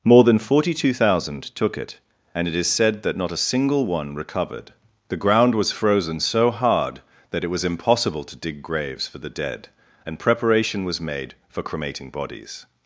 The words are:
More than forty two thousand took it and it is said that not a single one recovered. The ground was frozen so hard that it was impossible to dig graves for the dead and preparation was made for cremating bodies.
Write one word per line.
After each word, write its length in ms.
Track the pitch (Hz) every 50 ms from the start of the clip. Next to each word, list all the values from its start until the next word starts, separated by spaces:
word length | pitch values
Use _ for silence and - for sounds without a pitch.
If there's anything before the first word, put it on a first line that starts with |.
| _
More 200 | 113 120 123 120
than 160 | 120 113 107
forty 340 | - - 135 147 151 175 160
two 220 | - - 135 123
thousand 600 | - 117 104 95 85 78 80 73 69 - - _
took 220 | - 107 104 -
it 220 | - 60 - - _ _ _ _ _ _ _ _
and 120 | 85 87
it 80 | 85 80
is 140 | 87 85 -
said 320 | - - 113 110 107 104
that 160 | - 87 78
not 140 | 90 92 85
a 60 | 85
single 500 | 82 - - - 127 135 139 143 143 131
one 260 | 95 87 80 73 71 71
recovered. 580 | 73 76 - - 95 85 - 60 57 - - _ _ _ _ _ _ _ _
The 80 | -
ground 380 | 82 101 101 104 113 123 123 110
was 160 | 110 98 -
frozen 480 | - - 110 107 101 101 87 80 80 80
so 320 | - - - 113 117 120
hard 500 | 110 107 127 120 104 82 71 65 65 - _ _ _ _ _ _
that 120 | - 87 87
it 40 |
was 180 | 85 90 87 87
impossible 580 | 87 87 82 - 113 120 113 - 98 76 76 71
to 120 | - -
dig 240 | - - 82 76 73
graves 460 | 69 - 80 78 73 69 65 62 -
for 100 | - -
the 140 | 65 - 76
dead 380 | - - 73 67 58 55 - - _ _ _ _ _ _ _
and 140 | 82 80 -
preparation 680 | - 120 117 113 120 113 110 110 107 - - 101 95
was 160 | 90 85 80
made 320 | 85 78 73 69 67 65 - _ _ _
for 140 | _ 92 82
cremating 480 | - - 78 76 71 69 - 69 65
bodies. 560 | 62 71 69 67 - 53 53 - - - - _ _ _ _